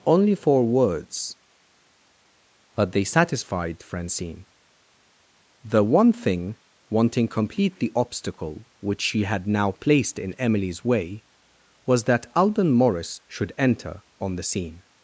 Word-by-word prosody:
Only 200 +5 +5
four 140 -8 +3
words 125 +2 0 1.4
but 100 -3 +1
they 100 - +2
satisfied 95 - 0
Francine. 85 -2 -7 1.2
The 110 -1 +4
one 220 - +6
thing 100 - -3 0.3
wanting 115 +2 +2
complete 170 - -2
the 120 - -2
obstacle 115 -5 -5
which 100 0 -4
she 110 -2 +1
had 100 -2 -3
now 105 -2 +1
placed 145 +5 +2
in 95 -1 -7
Emily's 100 -8 -1
way, 110 -4 -1 0.6
was 125 -3 +3
that 120 -1 +1
Alban 190 -2 +3
Morris 120 -9 +2
should - - -6
enter 130 -5 0 0.2
on 95 -2 -5
the 90 - -8
scene. 85 -3 -5
110 Hz, 125 wpm, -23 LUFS, 95-130 Hz, 1.4 s, one